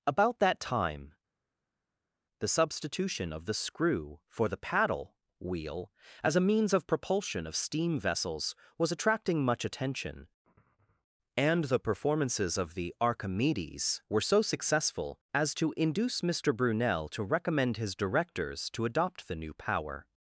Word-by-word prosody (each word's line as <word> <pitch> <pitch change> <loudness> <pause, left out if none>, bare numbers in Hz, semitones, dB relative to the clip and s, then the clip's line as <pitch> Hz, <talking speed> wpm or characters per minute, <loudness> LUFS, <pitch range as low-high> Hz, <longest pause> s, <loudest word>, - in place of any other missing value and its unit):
About 230 +4 +3
that 190 -2 +4
time, 75 - -3 1.3
the - - -2
substitution 155 - +1
of 80 +1 -10
the 110 - -3
Screw 85 - 0
for - - -1
the - - -5
Paddle - - 0 0.2
wheel 90 0 -7 0.3
as - - +3
a 180 +1 +4
means 215 0 +4
of 190 -6 +3
propulsion 160 - -1
of 80 - -2
steam 160 -1 +1
vessels 80 -6 -1 0.2
was 165 0 +3
attracting 175 -2 +1
much 120 -2 0
attention; 135 -1 -5 1.1
and 160 +2 +3
the 130 - +2
performances 125 - 0
of 90 -4 -3
the 85 -2 -6
"Archimedes" 110 - 0
were 110 +1 +1
so 205 +1 +6
successful 150 - +1
as 145 +1 +4
to 160 -2 -1
induce 180 +8 +1
Mister 165 -4 +2
Brunel 110 -10 +1
to 110 - -5
recommend 135 - 0
his 100 -4 -4
Directors 100 -3 -2
to 115 - -4
adopt 165 +10 -1
the 90 - -6
new 80 -1 -9
power. - - -4
135 Hz, 140 wpm, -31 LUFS, -, 1.3 s, so